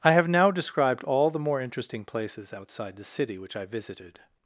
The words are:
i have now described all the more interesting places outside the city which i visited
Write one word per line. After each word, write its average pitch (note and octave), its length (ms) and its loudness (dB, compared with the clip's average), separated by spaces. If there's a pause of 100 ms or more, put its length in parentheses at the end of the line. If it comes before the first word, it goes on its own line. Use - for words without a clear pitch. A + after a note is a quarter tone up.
i D#3+ 100 8
have E3+ 140 6
now F3 220 6
described D3 540 0
all C#3+ 260 4
the D#3+ 80 -4
more D3 240 0
interesting A#2+ 440 -8
places G#2+ 480 -8
outside G2 420 -10
the G2+ 80 -14
city A2 340 -2
which F#2+ 180 -12
i G2+ 100 -6
visited F#2+ 540 -8 (260)